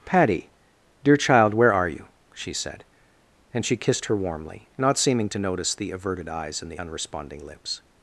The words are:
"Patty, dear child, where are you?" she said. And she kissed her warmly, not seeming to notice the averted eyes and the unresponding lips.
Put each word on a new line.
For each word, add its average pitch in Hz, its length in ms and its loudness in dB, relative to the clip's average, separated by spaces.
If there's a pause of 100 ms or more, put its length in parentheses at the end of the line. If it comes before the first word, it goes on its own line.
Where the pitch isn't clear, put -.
"Patty, 139 460 2 (540)
dear 143 120 8
child, 113 380 6
where 117 180 6
are 92 160 2
you?" 78 200 -10 (260)
she - 200 -10
said. - 320 -10 (680)
And 117 100 -2
she 123 140 0
kissed - 280 -2
her 110 120 0
warmly, 87 580 -8
not 131 220 2
seeming 117 320 2
to 104 100 -4
notice 92 360 -2
the 95 160 -8
averted 90 360 -6
eyes 80 360 -8
and 85 80 -12
the 80 80 -12
unresponding 76 680 -10
lips. - 380 -12 (200)